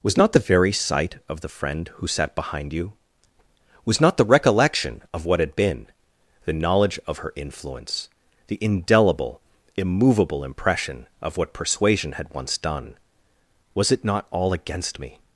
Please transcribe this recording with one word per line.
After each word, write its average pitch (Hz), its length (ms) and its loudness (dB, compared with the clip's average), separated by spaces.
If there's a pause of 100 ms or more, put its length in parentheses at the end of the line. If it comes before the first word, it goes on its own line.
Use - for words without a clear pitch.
Was 104 140 0
not 214 160 6
the 143 60 6
very 92 320 4
sight - 460 -2 (120)
of 80 120 -8
the 78 80 -12
friend 76 460 -6
who - 120 -8
sat - 260 -4
behind 73 400 -6
you; 85 200 -6 (920)
was 110 160 0
not 170 160 4
the 123 80 4
recollection 117 800 2 (100)
of 80 120 -8
what 85 140 2
had 78 160 0
been, 73 320 -2 (580)
the 80 80 -2
knowledge 92 520 2
of 78 140 -6
her - 160 -10
influence, 67 760 -10 (380)
the 104 140 -6
indelible, 95 800 2 (360)
immovable 95 680 2
impression 67 640 -4 (140)
of - 160 -6
what 85 160 -4
persuasion 104 600 0
had - 200 -10
once 67 240 -6
done 71 380 -8 (800)
was - 180 0
it 127 120 0
not 101 280 -2
all 92 220 0
against - 460 -8
me?' 65 220 -14 (140)